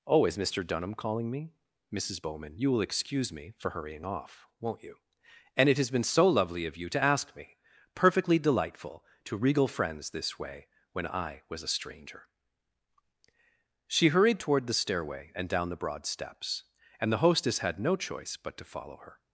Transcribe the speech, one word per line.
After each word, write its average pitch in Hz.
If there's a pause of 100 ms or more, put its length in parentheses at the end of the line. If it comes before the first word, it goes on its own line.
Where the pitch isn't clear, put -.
"Oh, 139
is 85
Mister 95
Dunham 87
calling 117
me, 147 (420)
Missus 101
Bowman? 76
You 135
will 120
excuse 123
me 78
for -
hurrying 78
off, 92 (140)
won't 110
you? - (560)
And 131
it 135
has 131
been 123
so 175
lovely 87
of 78
you 87
to 135
ask 139
me - (380)
perfectly 180
delightful 87 (200)
to 110
regal 135
friends 80
this -
way 71 (260)
when 85
I 80
was 82
a 73
stranger." - (1600)
She -
hurried 190
toward 139
the 117
stairway 76
and 92
down 87
the 87
broad 73
steps, - (340)
and 110
the 107
hostess 160
had 87
no 151
choice 69
but -
to -
follow 71
her. - (120)